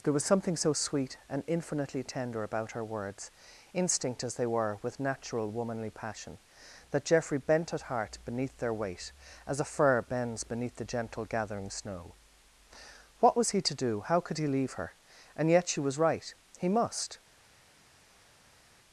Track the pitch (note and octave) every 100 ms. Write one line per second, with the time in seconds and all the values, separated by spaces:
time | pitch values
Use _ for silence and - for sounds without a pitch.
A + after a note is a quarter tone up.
0 | D#3 C#3+ - G3 F#3+ D#3+ D#3+ C#3+ - D3
1 | C3 - - C#3 - E3+ - D3+ C#3 C#3
2 | B2 C#3 B2 A2+ G#2 A2 A2 A#2+ A2 A2
3 | G2 G2+ - - - - - F3+ F3+ -
4 | B2+ A#2+ B2 - A#2+ A2+ G#2+ G#2 A#2+ -
5 | C3+ C3 - A#2+ G#2+ A2+ A#2 A2+ A2 -
6 | A2+ G#2 - D#2 - - - - - C#3+
7 | - E3 - C#3+ - D#3 E3+ D#3 - B2
8 | G#2 - - A#2+ C3+ - A#2+ A2 G2+ F2
9 | - - - - - C#3 D3 - C#3+ A#2+
10 | - B2 A#2+ A2 - A#2 A#2+ - A2+ B2
11 | A2+ - A2 A#2 G#2 G2+ G2 - A2+ F#2
12 | E2+ - - - _ _ - - - -
13 | - - - A#3+ A3+ G3 - C#3 B2+ G#2
14 | - E3+ E3+ D#3 D3+ C3+ C3 - E2 -
15 | - - - - D#3 F3 F3 - C#3 C3+
16 | D#3+ A#2 - - - - F3+ G#3+ G3+ -
17 | - - - - - - - - - -
18 | - - - - - - - - -